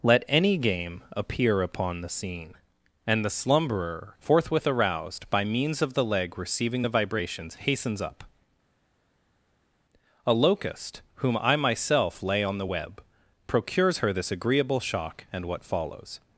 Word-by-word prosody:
Let 120 +1 +7
any 185 +7 +5
game 90 - -2
appear 105 0 +1
upon 90 -1 -3
the 85 - -9
scene; 90 -5 -7 0.5
and 110 -1 +3
the 105 - 0
slumberer, 105 - 0
forthwith 160 +1 +3
aroused 105 - 0
by 100 - +2
means 130 +9 -1
of 150 -5 0
the 135 - +2
leg 95 -6 -2
receiving 120 +6 -1
the 120 - +1
vibrations, 95 -7 -2
hastens 125 -7 -2
up. - - -7 2.0
A - - +4
Locust - - +1
whom 125 -3 0
I 130 +7 +5
myself 130 -7 +1
lay 100 +2 +1
on 100 0 -2
the 95 - -4
web 90 -4 -6 0.4
procures 185 -2 +2
her 105 -3 +2
this 90 -2 -3
agreeable 130 +7 +1
shock - - -5
and 90 -1 -6
what 90 0 -6
follows. - - -6
110 Hz, 145 wpm, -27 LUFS, 90-130 Hz, 2.0 s, Let